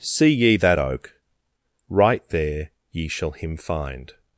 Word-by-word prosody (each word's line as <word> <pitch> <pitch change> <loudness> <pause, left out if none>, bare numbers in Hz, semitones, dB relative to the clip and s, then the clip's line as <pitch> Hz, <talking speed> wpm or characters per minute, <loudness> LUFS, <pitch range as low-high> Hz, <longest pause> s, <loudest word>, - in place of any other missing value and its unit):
See 155 -1 +4
ye 120 -7 +4
that 90 -3 +4
oak? 65 -1 -5 0.7
right - - +3
there 75 -1 -4 0.2
ye 80 -1 -6
shall - - -5
him 80 -1 -9
find. 70 -7 -8
80 Hz, 135 wpm, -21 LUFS, 75-90 Hz, 0.7 s, See